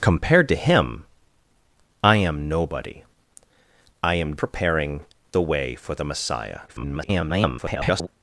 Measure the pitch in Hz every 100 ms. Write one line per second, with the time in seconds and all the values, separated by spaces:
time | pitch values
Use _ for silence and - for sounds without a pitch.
0 | - 85 - 170 151 - - 170 64 53
1 | - _ _ _ _ _ _ _ _ _
2 | 104 107 90 73 76 80 82 73 - -
3 | _ _ _ - _ _ _ _ _ _
4 | 85 85 78 76 - - 90 80 73 73
5 | - _ _ 92 80 73 64 60 - 76
6 | 76 69 - 64 52 50 - 55 67 71
7 | - 92 78 90 85 62 87 - - 92
8 | 85 _